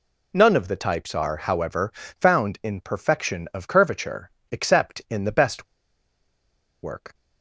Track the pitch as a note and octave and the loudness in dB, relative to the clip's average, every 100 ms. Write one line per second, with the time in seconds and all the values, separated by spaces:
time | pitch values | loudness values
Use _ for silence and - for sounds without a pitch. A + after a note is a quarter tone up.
0 | _ _ _ F#3 A3+ E3 F2+ F#2+ G#2+ E2+ | _ _ _ 4 6 6 0 -4 -2 -4
1 | - F2+ D2+ D#2 - F2 E2 D#2+ G2+ - | -4 -4 -4 -4 -2 -2 -2 -2 -4 -6
2 | - - F#3 E3+ G#2 - A2 G2 - G2+ | -20 2 4 4 0 -4 -8 -8 -6 -4
3 | - D3+ - F2+ D#2+ F#2+ F#2 F#3 F#3 - | 0 -2 -2 -8 -8 -12 2 2 4 -2
4 | - G1+ - _ _ A#2+ - F3 - - | -8 -10 -14 _ _ -8 2 2 2 -10
5 | _ A2 G2+ G#2+ C3+ - - _ _ _ | _ -4 0 2 2 0 -18 _ _ _
6 | _ _ _ _ _ _ _ _ D#2+ E2 | _ _ _ _ _ _ _ _ -12 -12
7 | - _ _ _ | -16 _ _ _